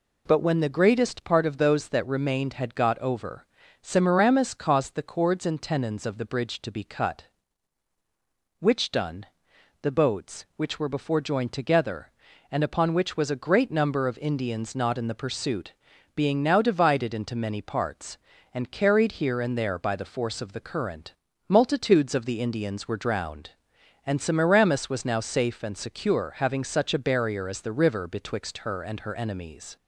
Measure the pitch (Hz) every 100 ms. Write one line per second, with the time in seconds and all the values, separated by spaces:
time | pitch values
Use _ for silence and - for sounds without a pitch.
0 | _ _ - 151 165 165 151 139 190 233
1 | 240 - - 165 160 139 147 151 - 127
2 | 120 135 139 131 135 131 123 - 117 113
3 | 131 120 98 - _ _ - _ - 185
4 | 180 180 220 262 262 - - 139 - -
5 | - - 170 180 175 156 - 151 117 107
6 | 117 104 113 123 117 - - 104 98 -
7 | 110 - _ _ _ _ _ _ _ _
8 | _ _ _ _ _ _ 180 247 - 123
9 | 87 87 - _ _ _ _ _ 147 135
10 | 143 98 - - - - 151 - 147 135
11 | - 160 147 135 123 - 120 165 131 82
12 | - _ _ - _ 143 151 - 165 165
13 | 185 - 143 135 - 196 269 160 147 139
14 | 131 117 151 143 123 113 110 131 120 120
15 | 117 110 131 - 151 104 - _ _ _
16 | _ - 147 143 147 190 226 180 165 139
17 | 117 110 104 120 110 104 - 131 85 -
18 | - - _ _ _ 127 123 - 202 208
19 | 226 - 143 123 120 120 107 90 104 98
20 | - - 117 - 98 107 - 165 113 78
21 | - _ _ _ _ 202 254 285 - 175
22 | 135 131 117 113 120 113 104 98 - 110
23 | 120 104 80 76 - _ _ _ _ _
24 | - 143 - 160 165 202 202 139 - 131
25 | 131 113 - 143 120 - 110 101 113 -
26 | 208 147 82 - 131 135 131 151 139 151
27 | 131 131 113 101 95 98 117 113 160 110
28 | 87 101 - 107 - - 113 95 87 107
29 | 107 101 113 95 82 73 - -